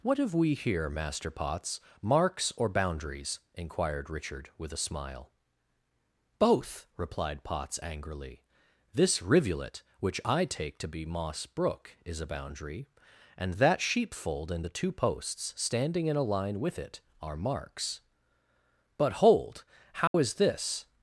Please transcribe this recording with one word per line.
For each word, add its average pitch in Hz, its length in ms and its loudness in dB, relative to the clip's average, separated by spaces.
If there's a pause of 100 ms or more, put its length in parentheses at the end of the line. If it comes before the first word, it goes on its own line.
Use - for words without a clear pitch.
"What 269 160 2
have 262 160 0
we 165 220 4
here, 82 340 0
Master 76 400 -4
Potts - 500 -4 (220)
marks 156 560 2
or 113 120 2
boundaries?" 80 720 -2 (140)
inquired 78 560 -4
Richard, 76 480 -8
with 80 160 -8
a - 140 -4
smile. 67 420 -8 (1080)
"Both," - 480 4 (100)
replied 80 460 -4
Potts, 73 400 -6
angrily. 73 580 -10 (520)
"This - 280 4
rivulet, 90 600 2 (160)
which 95 260 -2
I 139 200 2
take 78 340 -6
to - 80 -6
be 80 180 -6
Moss 80 400 -4
Brook, - 460 -4 (120)
is 82 160 -6
a 82 60 -4
boundary, 73 600 -8 (500)
and 92 180 -2
that 139 240 6
sheepfold 82 720 -2
and 85 140 -2
the 85 60 -4
two 185 240 -2
posts - 640 -2
standing 160 500 0
in 151 80 2
a 143 80 2
line 101 380 0
with 165 180 -2
it - 220 -12 (200)
are 76 160 -6
marks. - 640 -4 (960)
But 143 180 4
hold! 160 500 6 (300)
how 170 240 2
is 127 160 4
this?" - 500 0 (180)